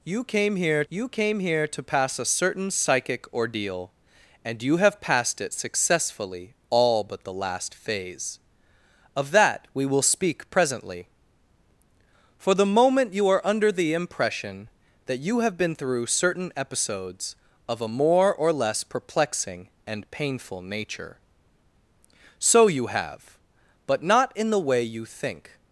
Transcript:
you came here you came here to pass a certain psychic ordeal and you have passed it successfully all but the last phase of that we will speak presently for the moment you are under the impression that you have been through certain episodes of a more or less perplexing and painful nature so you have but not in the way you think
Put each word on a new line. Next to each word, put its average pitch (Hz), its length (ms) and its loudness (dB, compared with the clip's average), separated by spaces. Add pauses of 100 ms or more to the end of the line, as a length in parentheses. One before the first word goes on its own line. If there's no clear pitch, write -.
you 208 200 -6
came 208 320 0
here 156 320 2
you 220 200 -6
came 214 320 -2
here 160 280 0
to 147 180 -10
pass 135 360 0
a 123 60 -4
certain 185 440 -2
psychic - 640 0
ordeal 104 600 -4 (500)
and 113 180 -6
you 139 160 2
have 202 220 4
passed 123 400 0
it - 140 -6
successfully 101 1000 -4 (140)
all 120 360 4
but 98 180 -12
the 98 100 -10
last 92 400 -6
phase 92 640 -8 (760)
of 139 160 -4
that 175 420 2
we 135 120 0
will 139 160 2
speak - 500 0
presently 110 560 -2 (1300)
for - 160 0
the 196 120 4
moment 240 480 4
you 196 160 2
are 190 160 2
under 214 260 2
the 170 220 0
impression 113 760 -4 (360)
that 131 160 -4
you 220 180 0
have 226 180 0
been 170 180 0
through 127 320 -2
certain - 500 -2
episodes 98 800 -6 (320)
of 117 120 -4
a 113 60 -4
more 165 480 4
or 160 160 2
less 117 320 0
perplexing - 840 -4 (180)
and 107 240 -8
painful 131 500 -6
nature 95 600 -10 (1160)
so 226 280 6
you 135 200 0
have 92 500 -6 (480)
but 135 180 0
not 233 300 4
in 220 160 -2
the 214 100 2
way 131 220 2
you 113 240 -6
think - 540 -10 (120)